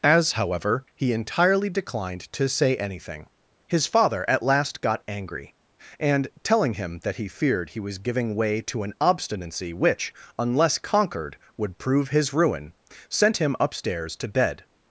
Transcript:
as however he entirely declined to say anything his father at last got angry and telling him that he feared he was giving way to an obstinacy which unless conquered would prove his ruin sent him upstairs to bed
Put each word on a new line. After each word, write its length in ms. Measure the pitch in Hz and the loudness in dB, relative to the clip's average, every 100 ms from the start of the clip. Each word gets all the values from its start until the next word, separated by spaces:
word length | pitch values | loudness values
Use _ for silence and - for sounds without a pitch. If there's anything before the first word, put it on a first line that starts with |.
as 280 | 151 170 160 | 6 4 4
however 520 | - 92 87 104 123 - | 0 0 0 0 -2 -4
he 180 | _ 131 | _ 0
entirely 560 | 113 107 - 180 196 202 | 0 -2 2 2 2 0
declined 520 | 185 185 113 92 90 - | -4 -4 -6 -6 -8 -10
to 180 | - 135 | -2 -2
say 260 | - 135 | 2 2
anything 520 | 131 101 90 - 78 - _ _ _ _ | 2 -4 -6 -10 -12 -14 _ _ _ _
his 180 | 170 | 0
father 420 | - 220 190 101 - | 2 2 4 0 0
at 140 | 127 | 0
last 400 | 120 139 147 - | 4 2 0 -2
got 220 | 117 110 - | -2 -2 -4
angry 460 | 101 90 71 69 _ _ _ - - | -8 -6 -10 -12 _ _ _ -20 -2
and 280 | 147 143 135 - | 2 2 0 -6
telling 320 | - 220 147 | 2 2 2
him 280 | 104 90 85 | 0 -6 -4
that 140 | 104 98 | -6 -4
he 100 | 101 | -8
feared 420 | - 147 101 87 | -2 0 0 -2
he 100 | 113 | -8
was 200 | 101 95 | -8 -6
giving 340 | 110 120 117 | -4 -2 -2
way 280 | 104 110 107 | 0 0 -2
to 200 | - 117 | -4 -4
an 140 | 104 - | -6 2
obstinacy 760 | 160 180 - 98 87 - 87 | 2 2 -2 -6 -8 -8 -8
which 380 | 85 165 113 - - - - | 0 0 2 -6 -10 -14 -4
unless 400 | 120 127 160 - | 0 2 2 0
conquered 580 | - 208 202 90 73 - _ | 0 2 2 -4 -8 -12 _
would 220 | - 104 - | -6 -6 -4
prove 320 | 131 139 139 | 0 2 2
his 240 | 151 139 | 0 2
ruin 400 | 143 165 80 76 _ _ - - | 2 2 0 -8 _ _ -20 -8
sent 280 | - 214 - | 2 2 4
him 180 | 147 - | 0 2
upstairs 560 | 143 - 110 85 82 | 0 0 -4 -4 -6
to 120 | - 110 | -8 -2
bed 380 | 131 110 71 _ _ _ | 2 0 -2 _ _ _